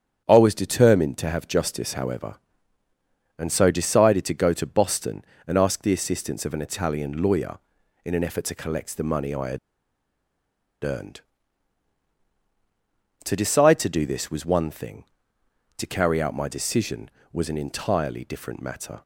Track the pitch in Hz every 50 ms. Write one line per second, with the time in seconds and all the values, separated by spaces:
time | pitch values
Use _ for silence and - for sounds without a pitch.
0 | _ _ _ _ _ - 104 117 113 107 - - 95 - - - 123 117 110 90
1 | 80 71 60 - - 80 82 82 - - - 85 80 - - - 60 - - -
2 | 65 64 62 58 - 52 55 _ _ _ _ _ _ _ _ _ _ _ _ _
3 | _ _ _ _ _ _ _ - 82 82 - - 101 90 85 87 85 - - 117
4 | 107 110 104 92 - - 85 - 92 87 85 - 80 69 - 107 101 - - -
5 | - - 50 50 _ _ _ _ _ - 90 95 95 95 - - - 107 95 -
6 | - - 92 - - - 65 57 - 76 78 78 76 - - - 87 80 73 76
7 | 73 71 71 78 87 98 101 80 67 50 50 - _ _ _ _ _ _ _ _
8 | _ 85 87 85 85 82 - 87 - - - - - 82 80 76 - - - -
9 | 78 78 80 73 69 69 71 69 67 64 65 65 _ _ _ _ _ _ _ _
10 | _ _ _ _ _ _ _ _ _ _ _ _ _ _ _ _ 73 71 67 58
11 | 50 50 - - _ _ _ _ _ _ _ _ _ _ _ _ _ _ _ _
12 | _ _ _ _ _ _ _ _ _ _ _ _ _ _ _ _ _ _ _ _
13 | _ _ _ _ _ - 101 90 104 - - 147 143 156 160 - - 95 82 82
14 | 76 65 67 64 - - 80 76 73 82 90 87 80 78 - - - 57 52 55
15 | - _ _ _ _ _ _ _ _ _ _ _ _ _ _ - - - - 95
16 | 90 85 82 80 78 71 - 69 71 69 - 69 - - - 120 107 - 65 57
17 | 55 - _ _ _ _ - 82 82 78 78 76 73 71 - - - - 101 85
18 | 78 67 58 60 64 _ 71 - - - 55 - 64 65 62 - - - - 52
19 | _